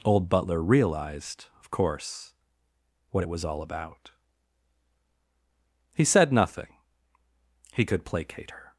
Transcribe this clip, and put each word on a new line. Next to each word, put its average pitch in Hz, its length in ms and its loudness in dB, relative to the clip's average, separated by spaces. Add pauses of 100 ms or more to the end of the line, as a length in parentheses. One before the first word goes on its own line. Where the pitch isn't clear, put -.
Old 101 260 4
Butler 90 320 2
realized, 78 840 0 (140)
of - 100 -20
course, - 640 -4 (760)
what 95 120 0
it 87 80 -4
was 85 160 -6
all 76 180 -6
about. 80 500 -12 (1800)
He 160 80 2
said 160 280 4
nothing. - 360 2 (1040)
He 120 100 0
could 95 220 -2
placate - 460 -8
her. - 300 -20